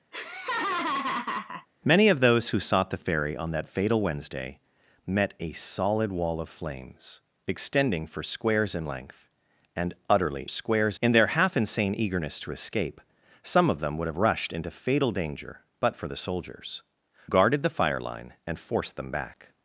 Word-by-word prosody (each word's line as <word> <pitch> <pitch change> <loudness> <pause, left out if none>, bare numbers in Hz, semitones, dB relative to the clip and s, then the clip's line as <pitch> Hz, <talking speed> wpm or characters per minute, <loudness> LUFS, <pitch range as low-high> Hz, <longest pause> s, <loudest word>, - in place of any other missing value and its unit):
Many 215 - +8
of 190 -10 +6
those 120 -1 +6
who 105 - +1
sought 95 0 +2
the - - -3
ferry 75 -3 -1
on 80 0 -5
that 80 -1 -3
fatal 105 +3 +1
Wednesday 70 -6 -5 0.5
met 100 +1 +1
a 85 -1 -5
solid 110 +5 0
wall 85 -2 -2
of 80 - -6
flames 65 -6 -9 0.3
extending 130 - +1
for 80 - -9
squares 110 -3 +1
in 85 -2 -4
length 65 -2 -10 0.5
and 85 +1 -3 0.2
utterly 70 -2 +2
squares. 110 -2 +1
In 120 0 +5
their 115 -2 +8
half 180 -1 +3
insane 105 -2 +1
eagerness 90 -9 -2
to - - -7
escape - - -2 0.4
some - - +5
of - - 0
them 75 0 -3
would 85 0 -3
have 80 - -6
rushed - - +2
into 85 +1 -5
fatal 130 - +1
danger 80 -9 -6 0.2
but - - +3
for - - -8
the - - -8
soldiers, 90 -3 -6 0.4
guarded 140 +10 +4
the 170 - 0
fire 70 -4 +2
line - - -10
and - - -6
forced - - -4
them 65 - -8
back. - - -8
90 Hz, 160 wpm, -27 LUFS, 75-110 Hz, 0.5 s, Many